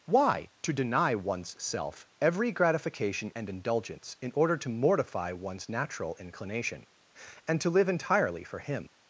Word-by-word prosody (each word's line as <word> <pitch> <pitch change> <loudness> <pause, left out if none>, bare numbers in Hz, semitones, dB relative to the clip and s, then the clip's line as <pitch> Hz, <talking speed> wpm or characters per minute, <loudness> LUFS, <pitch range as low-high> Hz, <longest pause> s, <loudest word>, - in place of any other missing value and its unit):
"Why, 265 +3 +4
to 160 - 0
deny 130 -4 +3
one's 95 -3 -5
self - - -4
every 205 +10 +3
gratification 160 - +1
and 115 -3 -7
indulgence 105 +4 -4
in 125 - -5
order 165 +3 +4
to 135 - -7
mortify 115 - +2
one's 95 +1 -8
natural - - -3
inclination, 100 +6 -5 0.6
and 160 -1 +2
to 175 - +3
live 190 +2 +6
entirely 175 -6 +2
for - - -9
Him." - - -6
125 Hz, 145 wpm, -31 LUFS, 100-170 Hz, 0.6 s, live